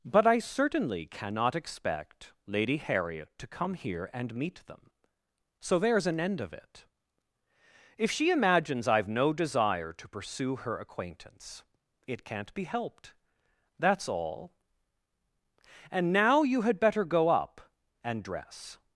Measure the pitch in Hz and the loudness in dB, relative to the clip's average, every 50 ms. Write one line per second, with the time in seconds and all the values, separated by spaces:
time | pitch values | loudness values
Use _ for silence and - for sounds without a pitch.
0 | _ 135 120 202 220 226 - 117 - - - - 277 294 - - 220 131 98 85 | _ 4 4 6 6 6 4 4 0 -4 -2 0 0 0 0 0 -2 -2 -2 -4
1 | 80 - - - 107 101 104 110 117 127 123 165 - - - - - 98 80 76 | -6 -10 -10 -8 -8 -4 -2 0 0 0 0 -2 -8 -8 -16 -6 -4 -4 -4 -4
2 | 76 _ - _ - - _ _ _ - 101 104 110 113 139 156 - - 131 95 | -6 _ -18 _ -20 -20 _ _ _ -2 0 0 2 0 0 -4 -2 0 0 0
3 | 87 85 82 78 76 _ _ - - - - - 175 185 190 - - 120 90 82 | 0 -2 -6 -10 -12 _ _ -16 -16 -16 -6 -6 -4 -4 -4 -6 -6 -6 -4 -4
4 | 92 - - 123 123 120 113 117 143 180 - - _ - 80 - - _ _ _ | -6 -8 -6 -8 -8 -6 -6 -6 -6 -8 -8 -14 _ -18 -18 -18 -20 _ _ _
5 | _ _ _ _ _ _ _ _ _ _ _ _ - - 196 170 190 233 233 202 | _ _ _ _ _ _ _ _ _ _ _ _ -2 0 0 2 2 2 2 2
6 | 165 180 165 160 165 190 202 - 101 85 - - - _ _ - - _ _ _ | 0 0 -2 -2 -2 -4 -4 -4 -6 -8 -10 -16 -18 _ _ -20 -20 _ _ _
7 | _ _ _ _ _ _ _ _ _ _ _ _ _ _ _ - - - _ - | _ _ _ _ _ _ _ _ _ _ _ _ _ _ _ -20 -20 -20 _ -2
8 | 220 214 - - 302 349 370 302 220 185 180 170 156 - 139 123 107 127 110 110 | -2 -2 0 0 2 2 4 4 4 6 6 4 4 2 -4 0 2 4 4 4
9 | 101 104 110 120 135 151 156 151 170 143 - 131 110 104 95 87 82 80 82 - | 4 2 0 2 2 2 2 0 -4 0 2 2 2 2 2 0 -4 -8 -10 -14
10 | - - - 104 90 - - - 123 127 135 123 - 120 107 82 110 _ - - | -18 -12 -12 -12 -12 -10 -6 -4 -4 -4 -4 -4 -4 -6 -6 -6 -8 _ -10 -10
11 | 95 87 80 - - - - _ - - - - _ _ _ _ _ _ _ _ | -10 -10 -12 -16 -20 -20 -20 _ -18 -18 -18 -18 _ _ _ _ _ _ _ _
12 | _ - 120 110 _ - 113 101 101 - - 196 180 156 - 240 226 - _ _ | _ -8 -8 -8 _ -8 -6 -6 -6 -6 -8 -8 -6 -4 -4 -4 -4 -6 _ _
13 | - - _ _ _ _ _ _ _ _ _ _ _ _ _ - 147 185 202 185 | -20 -20 _ _ _ _ _ _ _ _ _ _ _ _ _ 2 2 2 2 2
14 | - - 104 87 82 80 82 - - 180 _ _ _ _ _ _ _ _ _ _ | -2 -4 -4 -2 -4 -6 -6 -10 -14 -18 _ _ _ _ _ _ _ _ _ _
15 | _ _ _ _ _ _ _ _ _ _ _ _ _ - - - - - - 185 | _ _ _ _ _ _ _ _ _ _ _ _ _ -20 -20 -20 -16 -4 -2 0
16 | 180 170 180 202 208 233 269 302 311 254 254 262 202 240 233 170 220 214 - 214 | 2 4 4 6 6 6 6 6 4 4 2 2 2 2 2 4 4 4 4 2
17 | 196 151 175 170 160 165 160 98 73 - _ - - _ _ _ _ _ _ _ | -2 2 2 4 4 4 4 2 0 -4 _ -20 -20 _ _ _ _ _ _ _
18 | - 120 117 110 95 95 90 78 - - - - - - - _ _ _ _ | -6 -4 -4 -4 -4 -6 -8 -8 -8 -12 -18 -18 -16 -18 -18 _ _ _ _